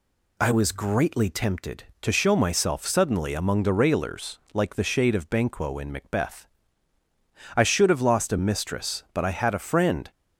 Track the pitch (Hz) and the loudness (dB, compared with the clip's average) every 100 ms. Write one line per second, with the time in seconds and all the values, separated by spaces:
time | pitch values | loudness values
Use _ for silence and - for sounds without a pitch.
0 | _ _ _ _ 117 113 107 - 104 107 | _ _ _ _ 2 2 2 -2 0 2
1 | 160 120 104 - 117 92 76 - - _ | 2 2 -2 0 -2 -2 -6 -12 -16 _
2 | - - 196 202 90 85 95 73 - - | -2 0 2 2 2 0 -2 -4 -2 0
3 | 180 101 73 73 92 101 101 95 147 131 | 2 0 -2 -2 0 2 2 2 2 2
4 | 64 50 - - _ 107 104 - 101 - | -2 -8 -14 -14 _ -2 -2 -2 -2 2
5 | 127 104 82 113 120 - 76 69 71 69 | 2 0 -2 -2 -2 -2 -6 -6 -8 -10
6 | _ 107 67 - - _ _ _ _ _ | _ -4 -4 -8 -20 _ _ _ _ _
7 | _ _ _ _ - - 113 - 196 151 | _ _ _ _ -4 2 2 4 4 4
8 | 123 117 - 95 98 104 - - - - | 4 2 0 0 0 -2 -4 -8 -8 -10
9 | _ - 90 92 117 104 - 165 180 80 | _ -4 -2 0 -2 -2 0 2 2 0
10 | - _ _ | -6 _ _